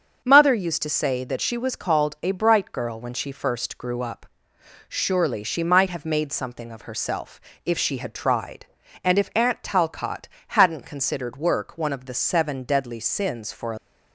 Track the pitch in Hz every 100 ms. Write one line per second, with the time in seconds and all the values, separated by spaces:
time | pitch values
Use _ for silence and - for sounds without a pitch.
0 | _ _ 247 285 285 233 175 - 151 -
1 | 143 127 127 131 - 240 254 - - 156
2 | 151 - 180 185 220 220 - - 120 113
3 | 120 120 143 - 139 120 - - 127 123
4 | 120 - - _ _ _ - - _ -
5 | - 185 160 110 107 - 165 180 190 175
6 | 160 156 151 - 127 120 117 113 - 107
7 | - 95 - - - - - 170 - 131
8 | 123 - 139 120 95 - - _ _ -
9 | 185 185 196 226 247 - - 190 160 -
10 | 117 95 - - _ - 185 160 - 143
11 | - 135 123 135 165 120 101 - 151 139
12 | 131 120 - 170 151 135 123 139 123 117
13 | - - 196 120 107 - 117 110 _ _
14 | _